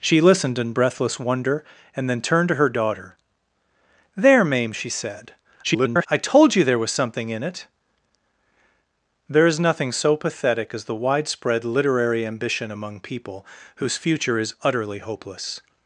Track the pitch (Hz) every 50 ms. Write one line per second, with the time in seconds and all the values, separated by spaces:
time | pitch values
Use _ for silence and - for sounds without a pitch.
0 | - - 170 156 160 180 185 185 - 135 123 123 117 117 113 123 123 127 - -
1 | 127 117 - - 123 120 127 127 127 131 139 156 - - - - - _ _ 135
2 | 131 127 123 120 117 - 165 165 175 175 165 131 147 135 120 120 110 110 104 -
3 | - 92 - _ _ _ _ _ _ _ _ _ _ _ _ _ _ _ _ _
4 | _ _ _ 190 202 269 269 254 196 151 135 123 117 113 107 - - 123 - -
5 | - 110 101 - - - - _ _ _ _ _ - - - 110 131 120 117 -
6 | - - 156 143 - - - 285 320 269 - 202 151 127 123 117 113 110 - -
7 | 135 117 - 127 113 113 113 110 127 180 180 - - _ _ _ _ _ _ _
8 | _ _ _ _ _ _ _ _ _ _ _ _ _ _ _ _ _ _ _ _
9 | _ _ _ _ _ - 139 151 165 170 160 147 170 170 160 - 147 127 120 -
10 | - 151 151 151 - 165 - - - 131 113 113 107 - - 110 - - 117 110
11 | 120 131 139 147 147 147 - _ - 123 117 117 113 117 113 139 143 143 131 123
12 | 120 117 117 113 113 110 110 110 120 117 - - 120 107 104 104 107 104 104 98
13 | - - 135 120 _ 104 95 98 _ - - - - - _ - 143 123 - -
14 | - 170 160 147 - 135 117 110 110 107 - _ - 143 123 120 107 104 101 101
15 | 92 107 110 95 - 101 92 - - - - - _ _ _ _ _